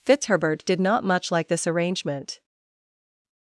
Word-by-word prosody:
Fitzherbert 185 - +2
did 190 -1 +1
not 195 +5 +2
much 185 -2 0
like 165 -1 -1
this 170 0 -1
arrangement. 170 -4 -3
175 Hz, 125 wpm, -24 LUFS, 165-190 Hz, -, Fitzherbert